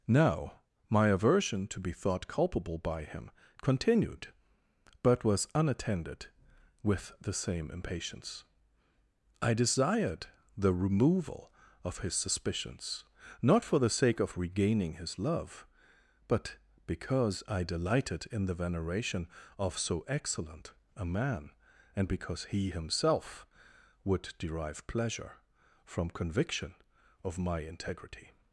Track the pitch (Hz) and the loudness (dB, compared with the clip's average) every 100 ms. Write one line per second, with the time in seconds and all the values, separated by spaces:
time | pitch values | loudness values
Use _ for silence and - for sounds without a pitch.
0 | - 127 156 78 71 - _ _ _ 107 | 4 6 6 2 -6 -12 _ _ _ 4
1 | 107 95 110 190 - 101 98 - 92 80 | 6 6 6 4 2 -4 -4 -4 -6 -2
2 | 98 92 - - 180 113 87 82 - 80 | 0 0 -2 -2 0 0 -4 -4 -4 -6
3 | 78 - - _ - - - 131 - 233 | -8 -12 -12 _ -20 -4 0 2 4 4
4 | 110 - - _ _ _ _ _ - _ | 2 -4 -16 _ _ _ _ _ -20 _
5 | 127 123 110 98 - 147 156 120 - 95 | 4 4 4 2 0 0 2 0 -2 -2
6 | 76 - - _ - - - _ 104 95 | -4 -12 -16 _ -20 -20 -20 _ 0 0
7 | - - - - - 87 78 85 - 85 | -2 -8 -6 -4 -2 -4 -4 -8 -6 -6
8 | - - - - - _ _ _ _ _ | -8 -10 -14 -14 -18 _ _ _ _ _
9 | _ _ _ _ 120 113 120 - 143 226 | _ _ _ _ 0 4 4 4 2 2
10 | 143 80 - _ _ - 95 90 95 98 | 0 -4 -10 _ _ 2 2 4 4 6
11 | 139 185 160 - - _ - _ 90 - | 6 6 0 -10 -16 _ -20 _ -8 -6
12 | 90 - - - - - - - - - | -4 -2 -2 -2 -2 -4 -8 -10 -10 -10
13 | - _ - - 120 220 - 156 117 - | -12 _ -20 0 4 4 4 4 4 4
14 | 127 110 101 87 87 98 101 110 85 82 | 2 2 -2 -2 -4 2 4 4 0 -6
15 | 85 - 117 165 82 - - _ _ _ | -10 -4 -2 -2 -6 -14 -20 _ _ _
16 | _ _ - 113 - - _ _ - 82 | _ _ -2 0 0 -16 _ _ -6 -6
17 | - 131 113 92 - 101 85 85 87 127 | 0 2 2 0 -4 -2 -2 -2 2 0
18 | - 80 - 107 95 87 87 85 82 92 | 0 -6 -4 -2 -2 0 -2 -2 -2 -2
19 | - 92 85 - - - 95 - - 87 | -2 -4 -6 -12 -20 -4 -4 -2 -2 -4
20 | - 143 - - 80 78 - _ _ - | -2 -6 -4 -6 -8 -12 -18 _ _ -6
21 | 87 92 139 98 - _ _ - _ - | -2 0 0 -2 -6 _ _ -20 _ -2
22 | 95 92 - 85 - 104 95 85 78 - | 0 -2 -4 -8 -2 -2 0 -4 -4 0
23 | 160 123 - - - _ - - _ _ | 2 2 -2 -18 -20 _ -20 -20 _ _
24 | 101 90 - - 82 80 78 78 - 113 | 0 0 0 -8 -4 -4 -6 -8 -6 -2
25 | 117 - - - _ _ _ _ - - | -2 -4 -10 -18 _ _ _ _ -8 -4
26 | 82 - 85 82 87 - 76 - _ _ | -4 -2 -2 0 -2 -4 -8 -14 _ _
27 | _ _ 92 85 90 85 78 87 - 87 | _ _ -8 -4 -2 -4 -6 -10 -8 -8
28 | - - - _ _ | -12 -18 -20 _ _